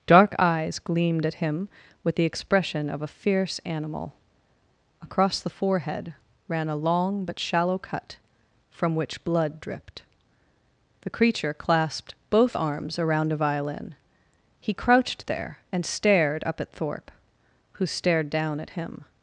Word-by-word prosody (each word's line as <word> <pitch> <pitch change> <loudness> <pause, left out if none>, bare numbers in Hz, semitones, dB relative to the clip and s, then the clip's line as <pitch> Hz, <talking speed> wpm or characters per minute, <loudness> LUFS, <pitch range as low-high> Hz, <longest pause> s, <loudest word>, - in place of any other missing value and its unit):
Dark 185 +4 +10
eyes 165 -3 +2
gleamed 170 -3 +1
at 155 - -1
him 165 +4 -3 0.3
with 165 -1 0
the 170 - +3
expression 160 -3 0
of 145 - -6
a 150 - -4
fierce 190 +3 0
animal. 155 -1 -6 0.9
Across 190 -1 +2
the 175 - -4
forehead 175 -3 -2 0.3
ran 160 -2 -2
a 155 - -2
long 175 +6 +1
but 175 -1 -7
shallow 180 +1 +1
cut - - -9 0.5
from 170 -2 -1
which 160 -4 -4
blood 160 -2 0
dripped. - - -11 1.0
The - - -6
creature 230 -10 +2
clasped 160 0 0
both 235 +3 +5
arms 155 +1 -3
around 155 -1 +1
a - - 0
violin. 145 -1 -2 0.7
He 215 - -2
crouched 245 +5 +3
there - - -5
and 180 -3 -2
stared 160 -6 +3
up 165 - -3
at - - -6
Thorpe, - - -6 0.6
who 190 -2 -1
stared 160 -3 +1
down 155 -1 -1
at - - -11
him. 165 -4 -8
165 Hz, 145 wpm, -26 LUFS, 155-185 Hz, 1.0 s, Dark